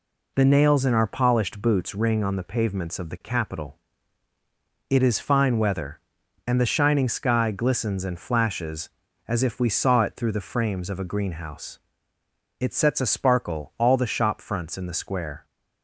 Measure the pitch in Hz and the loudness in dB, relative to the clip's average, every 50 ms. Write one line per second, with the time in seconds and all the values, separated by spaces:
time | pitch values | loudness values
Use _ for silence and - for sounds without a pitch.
0 | _ _ _ _ _ _ _ 135 135 135 139 143 147 147 147 139 131 131 120 113 | _ _ _ _ _ _ _ 2 4 6 6 6 6 4 4 4 2 2 4 2
1 | 113 - - - 131 123 120 117 101 - - 104 101 120 107 95 87 - - 98 | 2 0 0 0 2 2 4 2 0 -2 -6 -2 0 2 2 2 0 -2 -4 -2
2 | 113 113 110 110 104 98 98 95 87 - - 117 113 107 95 95 87 82 - - | 0 2 2 2 0 0 -2 -2 -4 -4 -2 0 0 0 0 -2 -4 -4 -6 -8
3 | 90 80 90 - - - 120 123 110 - 90 82 76 71 - _ _ _ _ _ | -6 -8 -8 -12 -8 -4 -2 -2 -2 -2 -4 -8 -8 -8 -10 _ _ _ _ _
4 | _ _ _ _ _ _ _ _ _ _ _ _ _ _ _ _ _ _ 135 131 | _ _ _ _ _ _ _ _ _ _ _ _ _ _ _ _ _ _ 2 4
5 | 127 127 117 - - - 143 139 139 131 120 110 110 104 95 87 73 69 76 _ | 4 2 2 0 0 2 2 2 4 2 2 2 2 0 0 -2 -6 -8 -10 _
6 | _ _ _ _ _ _ _ _ _ - 123 123 123 117 - - 147 147 147 143 | _ _ _ _ _ _ _ _ _ -2 0 0 2 0 2 2 2 2 2 2
7 | 131 123 - - - 131 120 117 113 113 101 92 117 127 127 - - 107 98 95 | 0 0 -4 -2 0 0 2 2 2 0 -2 0 0 0 0 0 -2 -2 -2 -2
8 | 92 92 87 85 - - 120 117 113 110 - - 85 78 80 78 - - _ _ | -2 -4 -6 -8 -4 -2 0 2 2 0 -2 -4 -6 -6 -6 -8 -10 -14 _ _
9 | _ _ _ _ _ - 117 113 127 120 - - 127 113 - - - 135 127 120 | _ _ _ _ _ -4 -2 0 0 -2 0 0 0 0 0 0 0 2 4 4
10 | 107 - _ - 123 113 101 104 - - - 123 117 107 98 92 87 92 95 87 | 2 0 _ -2 -2 -2 -2 -2 -6 -4 -4 -2 -2 0 -2 -4 -4 -4 -4 -6
11 | 95 85 101 104 101 95 82 80 85 78 76 - - - - _ _ _ _ _ | -4 -4 -2 -2 -2 -2 -4 -6 -8 -10 -10 -12 -14 -16 -16 _ _ _ _ _
12 | _ _ _ _ _ _ _ _ _ _ _ _ 127 127 - - - 151 - - | _ _ _ _ _ _ _ _ _ _ _ _ -4 -4 0 2 0 2 2 0
13 | 131 - - - - 131 127 123 _ - 82 78 73 - _ - 117 123 131 120 | -2 -2 -2 0 2 2 2 2 _ -4 -6 -6 -6 -10 _ 0 2 2 4 2
14 | 127 107 - - 117 107 - - - - 107 92 85 80 - 98 92 87 85 - | 0 -4 -2 0 0 0 -2 -4 -6 -4 -4 -4 -4 -6 -6 -6 -6 -6 -6 -8
15 | - - 98 92 85 76 73 76 _ _ _ _ _ _ _ _ | -6 -4 -4 -4 -4 -6 -8 -10 _ _ _ _ _ _ _ _